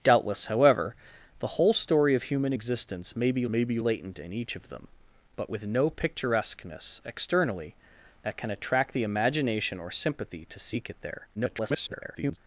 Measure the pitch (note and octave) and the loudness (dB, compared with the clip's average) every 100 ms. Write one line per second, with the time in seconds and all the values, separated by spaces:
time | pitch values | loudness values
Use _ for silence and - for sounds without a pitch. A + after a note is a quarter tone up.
0 | - A#2+ - G2+ - A2+ C#3 A#2+ E2 - | 8 6 4 -4 -2 6 6 6 0 -8
1 | - - - - - - F3+ A3+ - D#3 | -20 -20 -20 -8 -6 2 4 4 2 4
2 | D3 C3 - C#3 C3+ C3 A#2 A#2+ - F#2 | 4 2 2 -2 0 -2 -2 -4 -4 -8
3 | F2 A#2 B2 B2+ A#2+ A2+ A#2+ A#2 A2+ G#2 | -8 0 0 2 0 0 0 0 0 0
4 | F2+ D2+ E2 G#2+ A#2 - - B1+ - - | -4 -10 -8 -6 -6 -10 -10 -16 -16 -20
5 | - _ _ - - G#2+ G#2 A#2+ D3+ - | -20 _ _ -10 -6 -6 -2 2 2 0
6 | E3 - B2 A2+ - - F#2 D#2 - - | -4 -2 0 2 0 -6 -8 -8 -8 -8
7 | A#2+ - - F3+ D3+ F#2 D#2 - - - | -10 -8 0 2 2 -2 -8 -14 -20 -20
8 | - _ A2 - A2 G2 - C3 C3+ C3+ | -20 _ -6 -4 -6 -4 0 2 2 0
9 | G#2+ G#2 A#2+ D3+ C3 A2 - F#2 F2 - | 0 2 2 2 0 0 -2 -4 -6 -2
10 | D#3+ C#3+ G2+ E2 D#2+ - - - - - | -2 -2 -8 -8 -10 -8 -4 -4 -6 -10
11 | - - - G#2+ A#2+ - G#2+ D3 - - | -10 -10 -10 -4 -4 -2 -2 -2 -4 -8
12 | - - C#3+ - | -12 -4 -4 -4